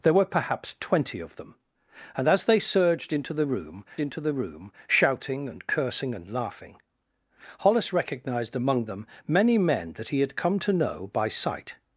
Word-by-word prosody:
There 160 - +5
were 195 +2 +6
perhaps 190 - -2
twenty - - 0
of - - -12
them - - -15 0.6
and - - -1
as - - +5
they 225 -1 +7
surged 175 -5 +2
into 145 +1 -2
the 155 -1 0
room 100 - -6 0.2
into 145 +2 -4
the 155 -1 -1
room, 100 - -7 0.2
shouting 135 0 +3
and - - -15
cursing 130 0 -1
and 95 -1 -12
laughing 125 -1 -6 0.8
Hollis 205 +1 +4
recognized 130 -8 -3
among 125 -2 +1
them 105 +1 -9 0.2
many 210 +9 +5
men 145 - +1
that 110 - -8
he 140 - 0
had 140 - 0
come 190 +3 +1
to 200 - +1
know 155 - -1
by - - -1
sight. - - -2
140 Hz, 175 wpm, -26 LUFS, 120-170 Hz, 0.8 s, they